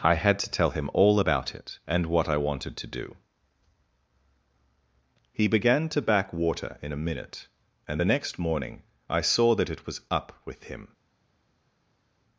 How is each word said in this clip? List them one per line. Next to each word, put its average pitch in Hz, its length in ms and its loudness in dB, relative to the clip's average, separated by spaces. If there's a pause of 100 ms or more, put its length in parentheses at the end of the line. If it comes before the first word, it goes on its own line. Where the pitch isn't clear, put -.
I 85 120 4
had 101 240 2
to - 100 -6
tell 82 220 2
him 73 220 -4
all 104 260 6
about 80 380 0
it, - 300 -16
and 85 220 0
what 82 220 0
I 78 80 2
wanted 71 400 -4
to - 100 -12
do. - 300 -10 (2250)
He 107 140 2
began 120 420 2
to 156 120 0
back 101 320 0
water 82 480 -2
in 73 120 -6
a 73 100 -4
minute, 76 440 -6 (400)
and 76 140 -2
the 85 60 2
next 123 340 0
morning 73 440 -2 (260)
I 82 140 0
saw 117 320 4
that 98 160 0
it 80 160 -8
was - 240 -10
up - 240 -2 (100)
with - 200 -12
him. 57 240 -12 (1500)